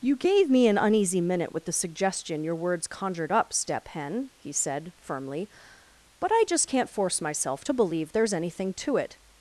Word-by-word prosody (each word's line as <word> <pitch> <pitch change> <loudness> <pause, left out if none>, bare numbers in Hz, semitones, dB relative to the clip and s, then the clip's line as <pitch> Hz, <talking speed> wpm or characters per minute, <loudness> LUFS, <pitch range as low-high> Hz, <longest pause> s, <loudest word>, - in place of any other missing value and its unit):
"You 275 +3 +3
gave 375 +6 +4
me 255 -2 +7
an 205 -2 +4
uneasy 205 -4 +3
minute 175 -1 -1
with 160 0 -6
the 175 - -5
suggestion 170 -2 -1
your 165 +1 -3
words 175 0 -2
conjured 180 -5 -5
up, - - +2
Step - - -1
Hen," 225 - -7
he - - -14
said, 145 +4 -2
firmly; 140 +6 -8 0.7
"but 365 - -1
I 450 0 +6
just 335 -4 +4
can't 255 -2 0
force 190 -4 0
myself 150 -4 -2
to 290 - -1
believe 165 - 0
there's 220 -2 +2
anything 175 +3 -4
to 290 - -1
it." - - -3
180 Hz, 190 wpm, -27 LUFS, 160-230 Hz, 0.7 s, me